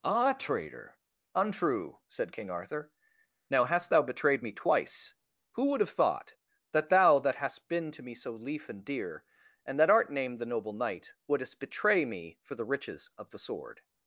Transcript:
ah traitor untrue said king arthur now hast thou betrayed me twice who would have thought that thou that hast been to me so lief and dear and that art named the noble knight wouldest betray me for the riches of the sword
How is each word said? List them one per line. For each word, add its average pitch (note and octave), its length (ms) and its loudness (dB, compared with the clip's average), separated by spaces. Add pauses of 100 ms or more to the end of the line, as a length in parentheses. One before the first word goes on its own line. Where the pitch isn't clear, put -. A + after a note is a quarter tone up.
ah A#3+ 300 2
traitor D#2 640 -6 (380)
untrue D#3 720 0
said G#2+ 240 -4
king G#2 180 -8
arthur G2+ 440 -6 (560)
now B2+ 160 4
hast E3+ 240 0
thou D#3 120 8
betrayed C3 440 0
me A2 80 -6
twice - 640 -2 (380)
who C4 120 0
would C#4 140 0
have F#3+ 100 2
thought - 460 0 (360)
that D3+ 180 0
thou F3+ 280 8
that C3 200 2
hast - 300 -6
been E3+ 240 -2
to C3+ 120 -14
me B2 100 -10
so A#2 180 -8
lief B2+ 380 -8
and G2 160 -10
dear G#2 400 -6 (400)
and C#3 140 -4
that D#3+ 100 6
art A3 220 4
named C3 260 -4
the A#2 80 -4
noble A2 260 -4
knight G#2 420 -6 (120)
wouldest C3 340 -2
betray F#3 460 0
me F2 380 -8
for - 100 -12
the A#2 100 -6
riches A#2 540 -4
of - 140 -14
the G#2 80 -10
sword C#2+ 420 -10 (240)